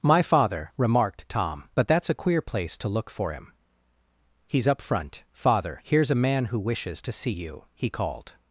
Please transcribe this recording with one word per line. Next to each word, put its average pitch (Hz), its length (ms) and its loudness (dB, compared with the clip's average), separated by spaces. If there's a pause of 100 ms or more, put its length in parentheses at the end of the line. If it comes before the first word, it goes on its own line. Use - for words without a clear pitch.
"My 156 180 6
father," 113 560 2
remarked 117 520 0
Tom. 80 460 -4
"But 123 120 2
that's 165 220 2
a 165 60 0
queer - 260 0
place - 380 -4
to 113 100 -4
look 107 220 -2
for 87 220 -4
him. - 200 -16 (920)
He's 123 200 2
up 139 140 2
front. 82 500 -4
Father, 104 520 0
here's 147 260 2
a 139 60 2
man 131 320 2
who 117 120 -2
wishes 98 440 -4
to 110 100 -6
see - 180 -4
you," 85 440 -8
he - 160 -4
called. 73 460 -6 (160)